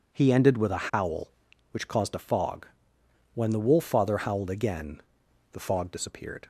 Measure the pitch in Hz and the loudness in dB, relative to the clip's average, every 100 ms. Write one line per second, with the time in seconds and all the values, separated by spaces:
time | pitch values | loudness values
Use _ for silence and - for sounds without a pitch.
0 | _ - 135 127 131 120 107 92 - 110 | _ 2 4 8 6 4 -2 -2 -2 -2
1 | 90 82 - _ _ _ _ 110 - 113 | -2 -4 -8 _ _ _ _ -10 -2 0
2 | 98 - - 113 - 85 - _ _ _ | 0 -6 -2 -2 0 -6 -18 _ _ _
3 | _ _ _ - 110 110 110 165 - 120 | _ _ _ -4 -2 0 4 2 4 0
4 | 101 101 - 101 92 98 113 85 76 76 | 2 -2 -2 -4 -4 -2 -2 -4 -10 -14
5 | _ _ _ _ _ - - 92 87 - | _ _ _ _ _ -14 -4 -4 -4 -8
6 | - - 107 - | -12 -12 -12 -12